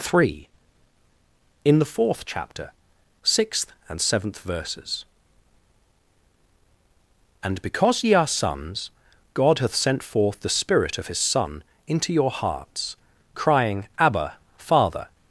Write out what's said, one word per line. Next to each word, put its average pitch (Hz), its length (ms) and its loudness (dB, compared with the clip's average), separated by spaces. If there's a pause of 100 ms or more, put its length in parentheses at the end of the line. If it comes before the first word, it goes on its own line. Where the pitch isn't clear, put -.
Three, 104 480 0 (1120)
In 147 140 6
the 151 80 4
fourth - 400 -2
chapter, - 460 -10 (500)
sixth - 460 -2 (200)
and 82 140 -8
seventh 104 380 -2
verses. - 680 -8 (2500)
"And 95 180 -4
because 208 420 2
ye 220 120 6
are 165 120 4
sons 78 640 -4 (460)
God 147 240 4
hath 127 160 -2
sent 135 260 0
forth 104 400 0
the - 160 -2
Spirit 120 400 0
of - 100 -10
His - 120 -8
Son 76 440 -2 (220)
into 160 260 -2
your 139 200 2
hearts, - 680 -6 (380)
crying, 117 500 2 (140)
Abba, 101 380 2 (200)
Father. - 540 0 (200)